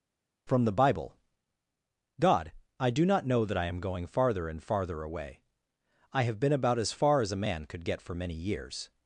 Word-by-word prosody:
From 130 -2 +4
the 110 - +2
Bible - - +3 1.0
God, - - +4 0.3
I 125 -1 +3
do 150 +7 +3
not 190 -5 +3
know 125 -3 +3
that 105 -3 -2
I 85 - 0
am 90 +1 -6
going 90 -2 -5
farther 115 -8 +1
and 80 -1 -9
farther 95 -6 -3
away. 75 -3 -9 0.7
I 135 - +3
have 115 -4 -2
been 140 +1 +4
about 125 -3 +2
as 105 -5 +1
far 145 +3 +4
as 105 -3 -1
a 100 -1 -3
man 80 -8 -3
could 85 -2 -12
get - - -3
for 95 - -10
many 85 -1 -6
years. 95 +6 -6
105 Hz, 200 wpm, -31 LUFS, 85-125 Hz, 1.0 s, From